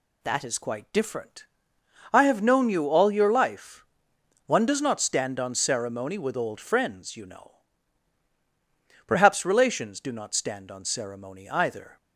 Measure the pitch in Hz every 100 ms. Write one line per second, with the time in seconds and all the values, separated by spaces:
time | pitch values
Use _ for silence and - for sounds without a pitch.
0 | _ _ 135 135 127 - - 107 - 202
1 | 220 139 - - - _ _ _ _ _
2 | - 240 277 226 214 262 240 185 143 160
3 | 208 208 208 240 123 101 - - _ _
4 | _ _ _ _ - 160 226 285 294 214
5 | - 147 131 131 127 123 - 127 120 120
6 | 131 202 135 123 113 107 - 240 240 92
7 | 85 117 92 90 - _ _ _ _ _
8 | _ _ _ _ _ _ _ _ _ -
9 | _ 202 196 - 175 214 254 - 110 98
10 | 143 117 104 - - 101 98 98 95 -
11 | 101 98 98 95 101 147 160 101 95 -
12 | _